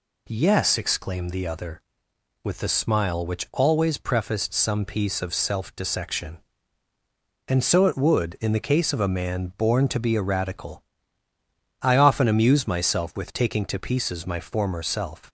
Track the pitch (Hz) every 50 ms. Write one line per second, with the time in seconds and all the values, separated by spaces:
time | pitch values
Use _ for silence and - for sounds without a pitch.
0 | _ _ _ _ _ - 113 110 139 190 214 160 95 - - - 104 - - -
1 | - 98 92 90 90 87 90 95 92 85 82 82 87 85 85 - _ _ _ _
2 | _ _ _ _ _ _ _ _ _ 104 - - - 98 - - - - 110 107
3 | 104 92 85 87 87 85 90 - - _ - - 131 151 160 151 160 165 147 -
4 | _ - 127 113 - - 113 101 - - - - - 110 104 107 101 - - 107
5 | 104 98 - - 90 87 - - - - 101 98 95 - _ - 95 - - 92
6 | 87 - - - - 76 85 82 _ _ _ _ _ _ _ _ _ _ _ _
7 | _ _ _ _ _ _ _ _ _ - 131 131 - - - 180 190 185 - 135
8 | 131 160 165 104 85 82 85 _ 113 110 107 110 - - 143 165 165 - - 117
9 | 104 95 92 92 90 90 90 92 92 87 - - 113 110 117 127 139 131 - 120
10 | 113 117 113 107 95 95 95 92 95 95 92 - - 82 78 - _ _ _ _
11 | _ _ _ _ _ _ _ _ _ _ _ _ _ _ _ _ - 131 127 131
12 | 143 143 131 - 131 113 110 110 110 120 143 147 - 113 90 87 87 - - 92
13 | 85 82 _ 101 90 - _ - 123 113 - 110 98 - - 95 - - 127 127
14 | - - 90 85 87 90 87 85 - - - 110 104 95 90 82 80 - - 110
15 | 95 80 80 - - -